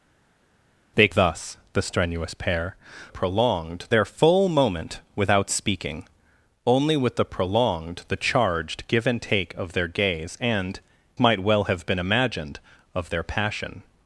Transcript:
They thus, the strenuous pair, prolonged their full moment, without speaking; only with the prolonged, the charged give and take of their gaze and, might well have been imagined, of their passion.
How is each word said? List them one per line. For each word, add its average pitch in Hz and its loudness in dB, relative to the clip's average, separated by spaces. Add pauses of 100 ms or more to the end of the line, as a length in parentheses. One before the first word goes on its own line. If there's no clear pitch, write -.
(960)
They 107 8
thus, - 0 (160)
the 98 2
strenuous 85 -4
pair, 87 -4 (340)
prolonged 92 -2
their 110 4
full 185 4
moment, 120 0 (160)
without 101 2
speaking; - -4 (580)
only 139 2
with 123 0
the 104 0
prolonged, 90 -2
the 95 -4
charged 87 -2
give 117 0
and 120 -2
take 98 -2
of 90 -8
their 90 -2
gaze 87 -2
and, 101 -2 (420)
might 113 4
well 104 2
have 90 -2
been 95 0
imagined, 90 -2 (340)
of 90 -4
their 85 -4
passion. - -6 (220)